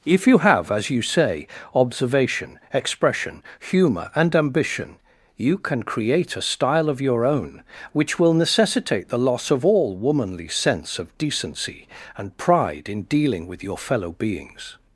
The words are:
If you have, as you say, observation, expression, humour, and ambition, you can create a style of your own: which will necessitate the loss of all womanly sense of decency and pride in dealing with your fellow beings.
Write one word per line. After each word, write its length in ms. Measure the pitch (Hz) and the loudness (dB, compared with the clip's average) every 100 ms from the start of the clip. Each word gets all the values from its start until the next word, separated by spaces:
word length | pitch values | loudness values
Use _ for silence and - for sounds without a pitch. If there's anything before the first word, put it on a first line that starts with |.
If 200 | 151 185 | 4 4
you 140 | 254 233 | 6 6
have, 320 | 208 113 82 | 6 4 2
as 180 | 104 - | -2 0
you 140 | 123 | -2
say, 440 | - 180 135 80 - - - | 0 0 0 -2 -8 -18 -2
observation, 840 | 127 127 - 127 135 127 - 73 - _ | 2 2 0 0 2 2 -2 -8 -18 _
expression, 720 | 139 - - 151 - - - - - | -4 -4 0 0 0 -8 -10 -20 -18
humour, 500 | - 185 175 90 - | -2 2 4 2 -4
and 200 | - 165 | 0 2
ambition, 640 | 165 147 151 - - - - _ _ _ - | 2 2 0 -2 -4 -8 -14 _ _ _ -4
you 220 | 120 190 | -2 -2
can 240 | - 131 | -2 -6
create 520 | - - 110 156 - | -4 -4 0 0 -2
a 60 | 95 | -6
style 480 | - - 127 160 151 | -6 -2 0 2 0
of 100 | 131 | -2
your 240 | 135 120 | 0 2
own: 400 | 123 147 82 101 _ - - | 2 0 -4 -12 _ -20 -6
which 240 | 143 156 - | -2 -2 4
will 160 | 170 | 4
necessitate 760 | 165 165 - 214 - - 104 - | 4 2 2 2 0 -2 -4 -2
the 100 | 120 | 0
loss 320 | 127 123 - | 0 0 0
of 120 | 139 | 2
all 320 | 165 214 127 | 4 2 0
womanly 520 | 92 123 151 104 87 82 | -2 0 0 -2 -6 -6
sense 500 | - 151 95 80 - | -2 0 0 -4 -10
of 180 | - _ | -10 _
decency 680 | 151 - - 73 - - - - - - | -4 -4 -8 -8 -10 -10 -20 -20 -18 -12
and 200 | 98 - | -12 -4
pride 520 | - 175 101 73 76 | 2 2 2 -4 -8
in 140 | 104 | -10
dealing 420 | 92 147 147 92 | -2 0 0 -2
with 180 | 85 90 | -6 -10
your 140 | 95 87 | -10 -10
fellow 340 | - 127 87 | -4 -4 -4
beings. 680 | 87 110 85 67 - - - _ | -4 -4 -4 -10 -16 -18 -18 _